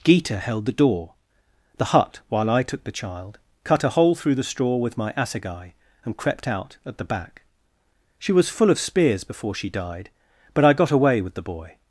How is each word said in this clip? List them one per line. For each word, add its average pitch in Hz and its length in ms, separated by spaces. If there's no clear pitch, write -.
Gita 165 340
held 110 280
the 131 60
door 104 420
the 120 40
hut - 340
while 107 180
I 120 140
took - 220
the - 80
child, 92 480
cut 156 200
a 139 60
hole 170 240
through 151 220
the 131 80
straw 123 320
with 120 240
my 110 180
assegai, 90 540
and 113 100
crept - 320
out 101 380
at - 140
the 107 40
back. - 380
She - 120
was 180 180
full 220 200
of 160 100
spears 135 440
before 107 320
she - 120
died, 90 440
but 143 100
I 147 100
got 151 180
away 135 300
with 92 120
the 92 80
boy. 82 360